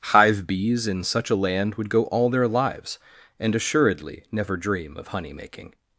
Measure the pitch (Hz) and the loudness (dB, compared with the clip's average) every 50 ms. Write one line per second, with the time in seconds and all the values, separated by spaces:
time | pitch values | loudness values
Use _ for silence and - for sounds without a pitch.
0 | - - - 107 107 110 107 101 90 80 95 92 98 113 120 120 113 107 95 92 | -2 6 8 8 8 8 4 0 -2 -4 -2 0 0 0 0 0 -2 -2 -2 -2
1 | 90 - - 117 - - 120 98 98 92 92 95 101 107 101 - 110 101 113 113 | -4 -2 -4 -4 0 0 0 0 2 0 0 0 -2 -2 -2 -4 -4 2 2 2
2 | 117 - - 117 120 123 123 127 123 117 107 123 135 123 - - - - - - | 2 2 0 0 2 2 2 0 0 0 0 0 0 -2 -4 -8 -12 -14 -14 -14
3 | _ - - - - _ _ _ - 113 107 113 - - - 151 143 110 90 - | _ -20 -20 -20 -20 _ _ _ -2 -2 0 0 -2 0 2 4 4 4 4 0
4 | 76 71 - - _ _ - 107 101 92 95 87 87 104 101 90 80 73 73 - | -6 -12 -12 -14 _ _ -4 -4 -2 -2 -4 -4 -2 -2 -2 -2 -4 -10 -12 -14
5 | - - - 95 82 73 71 - - - - - - - _ _ _ _ _ | -10 -6 -6 -6 -6 -6 -12 -14 -14 -14 -16 -16 -18 -18 _ _ _ _ _